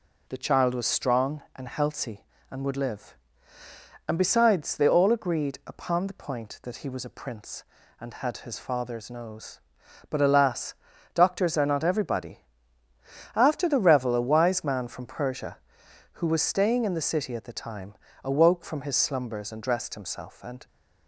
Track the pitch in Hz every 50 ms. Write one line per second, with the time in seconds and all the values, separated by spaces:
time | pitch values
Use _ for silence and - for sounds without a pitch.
0 | _ _ _ _ _ _ 135 127 - - 143 135 131 127 123 123 117 - - -
1 | - 131 120 127 131 135 151 147 - _ _ - 131 123 - - 147 151 - -
2 | - 120 104 - _ _ _ _ _ _ 127 131 139 139 131 135 139 127 107 104
3 | - - - _ _ _ _ _ _ _ - - - - - - - - - -
4 | _ - 165 165 185 - - 233 233 226 202 165 147 - - - 143 143 127 175
5 | 185 208 233 220 - 185 170 156 147 139 139 - _ - - - - - 170 175
6 | 190 196 - - - - 135 117 113 107 - - - 127 113 - - 139 127 127
7 | - 120 _ - - 135 117 107 - - - - - _ _ _ _ _ _ _
8 | 120 120 - - - 123 110 - - 123 110 - - - 123 123 123 117 120 113
9 | - - 123 120 117 113 107 110 - - - _ _ _ _ _ _ - - -
10 | - _ - 143 143 143 139 143 143 131 123 - - - - _ _ _ _ _
11 | _ _ _ - 175 185 - - 190 165 - 160 143 143 143 143 151 170 185 214
12 | 190 - 110 92 80 82 98 _ _ _ _ _ _ _ _ _ _ _ _ _
13 | _ - - - - - - 208 240 294 311 - - 320 294 247 190 180 156 135
14 | 123 127 120 120 123 123 147 160 165 180 190 - - 147 135 127 123 120 - -
15 | 127 - - - 147 135 127 - 117 87 - _ _ _ _ _ _ - - -
16 | _ _ _ - 175 160 160 160 - - - 190 196 220 240 247 233 202 180 165
17 | 147 - - 156 - - 123 113 _ - 110 - - 123 110 101 92 101 - _
18 | _ _ - - - 131 139 143 160 170 180 175 - - 165 143 131 143 135 -
19 | - - 143 131 127 117 110 104 104 - 110 110 110 127 123 117 - - - 113
20 | 98 - - - 87 90 - - - 110 127 131 - _ _ _ _ _ _ _
21 | _